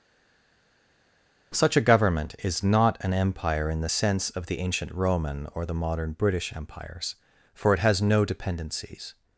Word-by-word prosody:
Such - - +3
a - - +7
government 100 -10 +4
is 95 0 -3
not 110 +3 +4
an 95 -1 -1
empire 85 -5 -1
in 80 0 -3
the 80 - -3
sense 95 +2 +1
of 90 -1 -8
the - - -5
ancient 90 0 -3
Roman 80 -6 -2
or 85 - -4
the 85 - -6
modern 80 -1 -3
British 90 0 -1
empires, 80 +2 -9 0.4
for 105 - +3
it 95 - +2
has 105 -3 +3
no 105 0 +4
dependencies. 90 -4 -6
90 Hz, 155 wpm, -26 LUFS, 80-100 Hz, 0.4 s, a